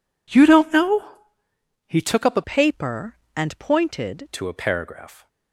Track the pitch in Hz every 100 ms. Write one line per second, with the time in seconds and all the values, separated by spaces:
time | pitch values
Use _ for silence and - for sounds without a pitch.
0 | _ _ _ 247 302 311 311 311 359 415
1 | - - _ _ _ _ _ _ _ 165
2 | - 220 247 220 - - 302 - 135 113
3 | 220 _ _ - 156 - - 302 339 -
4 | 107 143 285 - 92 85 - 87 82 -
5 | 82 - _ _ _